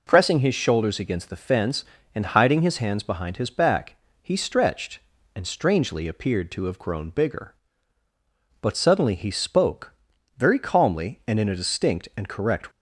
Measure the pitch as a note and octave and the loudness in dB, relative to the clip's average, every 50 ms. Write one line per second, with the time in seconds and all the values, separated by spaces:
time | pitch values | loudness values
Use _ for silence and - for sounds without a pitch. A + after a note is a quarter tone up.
0 | _ - - F3 F#3 - F3 C#3+ B2+ C3+ A#2+ - - - A#2+ A2+ G#2+ G#2+ G2 - | _ 6 6 6 6 6 2 2 2 0 0 0 2 2 2 4 2 0 -2 -4
1 | G2 E2+ F2+ F2 - - G2 - - - C3 A#2 G2+ A#2+ C#3+ - - - - _ | -4 -4 -4 -4 -4 -8 -16 -16 -2 0 2 2 2 0 -2 -4 -8 -10 -20 _
2 | _ _ _ G#2+ G2+ F#2 - A2 A#2 B2+ D3 D#3+ D#3+ F3+ D#3+ - A#2+ G#2 G2+ G#2 | _ _ _ -6 -6 2 4 4 6 6 4 4 2 0 0 -2 -2 -2 -2 -2
3 | - - G2 E2+ F#2 F2 F#2 - B2+ - - - E3+ D3+ G#2 D#2 - - - _ | -2 -4 -6 -4 -4 -8 -6 -6 -6 -6 0 0 2 2 2 0 -4 -8 -20 _
4 | _ _ _ _ _ - F3+ G3 - - - D#3+ C#3+ C3 - - - - - - | _ _ _ _ _ -6 -6 -4 -4 -2 0 2 0 0 0 -4 -12 -14 -14 -20
5 | _ _ _ _ _ _ _ - F2+ - - - - E3+ G#3 F#3 C3 - - D#2 | _ _ _ _ _ _ _ -10 -10 -10 -10 -2 0 2 2 2 2 0 -2 -4
6 | E2 E2 D#2+ _ - C3 A#2+ G2 F2 E2 - - F#2+ F#2 F2+ - - F2+ E2+ D#2 | -4 -6 -6 _ -2 0 0 0 -2 -4 -6 -4 -4 -4 -6 -6 -6 -6 -4 -4
7 | D#2 E2 - C#3+ D3+ D3+ - - - - _ _ _ _ _ _ _ _ _ _ | -6 -4 -2 -2 -2 -2 -2 -10 -14 -14 _ _ _ _ _ _ _ _ _ _
8 | _ _ _ _ _ _ _ _ _ _ _ _ - A2 - - - E3 F#3+ G3 | _ _ _ _ _ _ _ _ _ _ _ _ -4 -4 -2 2 4 4 4 4
9 | D#3+ A#2 G2 F2 - G2+ - - - - - F#3 F3+ G2+ - - - - _ _ | 2 0 0 -2 -4 -6 -4 -4 -6 2 2 2 2 2 -2 -6 -18 -20 _ _
10 | _ _ _ _ _ _ _ - A#2+ E3 B3 C4+ - - - F3+ D#3+ A2 E2+ D#2 | _ _ _ _ _ _ _ 0 2 2 2 0 -2 2 4 4 4 4 2 -2
11 | D#2+ G2+ - _ _ - A2 A2 G#2+ G2+ F#2+ F2 F2 - - - - D#3 F#2 - | -6 -8 -8 _ _ -2 0 0 0 0 -2 -4 -4 -6 -4 0 0 0 0 -2
12 | - - _ - G2 - - - G2 A2+ G#2 E2 - - _ _ | -6 -10 _ -10 -10 -8 -8 -4 -2 -2 -2 -2 -4 -16 _ _